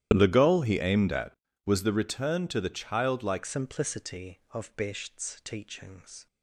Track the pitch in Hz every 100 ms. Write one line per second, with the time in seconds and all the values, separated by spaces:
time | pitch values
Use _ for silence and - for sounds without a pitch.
0 | _ 101 98 120 147 180 120 95 90 104
1 | 95 69 57 _ _ _ - 98 104 104
2 | 104 - 139 175 175 120 92 - - 110
3 | 131 127 98 92 - 139 135 - 147 110
4 | - 90 92 90 _ 117 - - 104 101
5 | - _ - - - 110 104 - 98 95
6 | - - - _